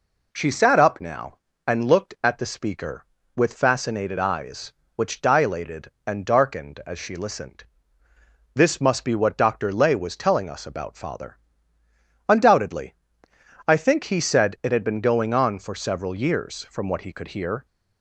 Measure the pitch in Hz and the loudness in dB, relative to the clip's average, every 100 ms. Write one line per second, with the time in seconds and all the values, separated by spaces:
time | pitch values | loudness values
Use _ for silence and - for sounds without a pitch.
0 | _ _ _ - 147 - 233 254 143 - | _ _ _ -4 -4 4 4 6 6 2
1 | 85 67 64 _ _ _ - 117 120 180 | -12 -10 -12 _ _ _ -4 -2 4 4
2 | - - 120 120 120 - 107 92 80 65 | 2 -2 -2 -2 -8 -6 -6 -6 -8 -10
3 | _ _ _ - 120 - 131 127 - 110 | _ _ _ 0 0 2 2 2 -2 -4
4 | 98 95 95 82 64 69 - _ _ - | -4 -2 -2 -2 -8 -14 -16 _ _ -4
5 | 113 - 127 143 127 87 82 80 - _ | -4 0 2 2 2 -4 -8 -12 -16 _
6 | - 104 98 120 135 90 73 69 - 87 | -8 -6 2 4 2 -2 -12 -16 -12 -12
7 | - 87 101 - 69 - - _ _ _ | -10 -8 -8 -10 -14 -16 -20 _ _ _
8 | _ _ _ _ _ 131 165 - 135 123 | _ _ _ _ _ 2 2 4 2 2
9 | - 110 107 - 113 - 101 101 151 117 | -2 0 0 2 0 2 -6 2 2 2
10 | 87 - 190 160 92 69 - 69 62 - | -4 -2 0 0 -2 -12 -12 -10 -10 -10
11 | 82 60 64 _ _ _ _ _ _ _ | -12 -10 -14 _ _ _ _ _ _ _
12 | _ _ - 220 233 170 98 80 78 _ | _ _ 2 6 6 6 2 -6 -10 _
13 | _ _ _ _ _ - - 160 - 302 | _ _ _ _ _ -6 2 2 4 0
14 | - 185 - 131 104 - 127 117 110 107 | 0 -4 2 2 2 -2 -2 -2 -2 0
15 | 120 120 110 120 123 98 - 98 - 92 | 0 2 0 0 0 -2 -10 -8 -6 -4
16 | 92 95 143 131 - - - - 98 87 | -6 -4 -2 -2 -6 -16 -12 -8 -4 -4
17 | 92 - 92 107 87 117 _ _ _ _ | -6 -14 -12 -8 -6 -6 _ _ _ _